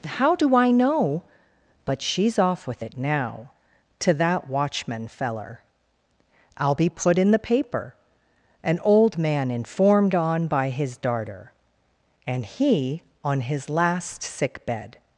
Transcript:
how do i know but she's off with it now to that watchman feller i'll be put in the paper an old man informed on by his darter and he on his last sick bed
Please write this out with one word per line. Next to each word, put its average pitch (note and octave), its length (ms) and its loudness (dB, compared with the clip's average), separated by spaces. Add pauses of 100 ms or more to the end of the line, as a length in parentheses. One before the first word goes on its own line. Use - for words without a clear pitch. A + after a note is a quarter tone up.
how C#4 300 0
do C#4+ 200 2
i B3 160 4
know B3 520 2 (640)
but C3+ 160 -4
she's A3 380 0
off F3+ 280 0
with A#2 180 -8
it A2+ 160 -12
now B2 500 -4 (500)
to F3+ 140 2
that E3 340 0
watchman C3 600 -4
feller A2+ 540 -8 (960)
i'll C#3+ 200 0
be E3 120 2
put F3 300 2
in F#3+ 140 4
the G#3+ 80 4
paper G#3+ 560 -2 (680)
an F3 200 0
old G#3+ 340 4
man D3+ 320 0
informed F#3+ 640 2
on E3 320 0
by C#3 240 0
his C3 280 -4
darter A2 540 -4 (760)
and B2+ 180 -4
he E3 600 -2 (180)
on C#3 180 -2
his C3+ 300 -6
last F3 500 -2
sick - 460 -6
bed G#2+ 320 -8 (180)